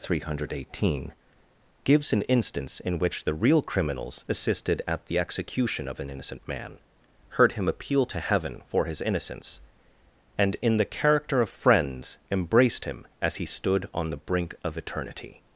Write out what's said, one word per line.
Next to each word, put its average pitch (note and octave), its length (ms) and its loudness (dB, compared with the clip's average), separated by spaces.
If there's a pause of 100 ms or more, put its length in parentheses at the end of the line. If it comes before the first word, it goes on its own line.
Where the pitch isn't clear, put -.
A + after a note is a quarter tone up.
Three E2+ 180 0
hundred D2 320 -4
eighteen,) C#2+ 600 -2 (720)
gives D3 280 2
an G#2 120 2
instance - 560 0
in F2+ 180 -2
which F2 260 0
the D#2 120 0
real C3 260 4
criminals C#2 640 -2
assisted - 600 0
at E2 180 -4
the E2+ 140 0
execution F2 680 -2
of C2 120 -8
an C#2 100 -6
innocent - 380 -8
man, C#2+ 320 -8 (580)
"heard A#2+ 140 8
him G2 160 -2
appeal C3+ 400 0
to - 120 -4
Heaven D#2+ 480 -2
for F2+ 180 2
his D#2+ 140 -4
innocence, - 600 -2 (800)
and G2+ 200 4
in A2+ 180 4
the A2 120 2
character D3 500 0
of A2+ 120 0
friends C#2+ 680 2 (140)
embraced A2 540 4
him C2+ 200 -8 (160)
as E2+ 140 0
he F2+ 100 -4
stood F#2+ 480 0
on E2 160 -2
the D#2+ 80 -4
brink F2 460 -2
of D#2+ 120 -4
eternity." - 680 -8 (120)